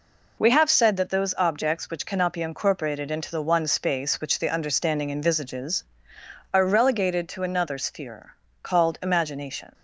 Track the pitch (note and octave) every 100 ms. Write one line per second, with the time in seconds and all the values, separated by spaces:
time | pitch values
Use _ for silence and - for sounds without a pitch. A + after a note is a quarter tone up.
0 | _ _ _ _ A#3+ C4 D#4 - A3+ F#3
1 | F3+ F#3+ G3 - F3 D3 D#3 D#3+ - E3
2 | - F#3+ F3 E3+ E3 D#3+ G3+ F#3+ D#3 C#3+
3 | C#3+ D#3 - D#3+ D3+ E3 D#3 - E3 C3
4 | C#3+ - D3+ - D#3+ E3 D3+ - E3 D3+
5 | C#3+ D3 D#3+ D#3 B2+ B2+ C#3 - - _
6 | _ - - - _ F#3+ F#3 G#3 B3+ G#3+
7 | F#3 F3 E3+ - F#3 F3+ F3 C3+ - -
8 | C3 G#2+ - _ _ _ - F3+ E3 D#3
9 | F#3 F3 D#3 C#3+ C#3+ - - _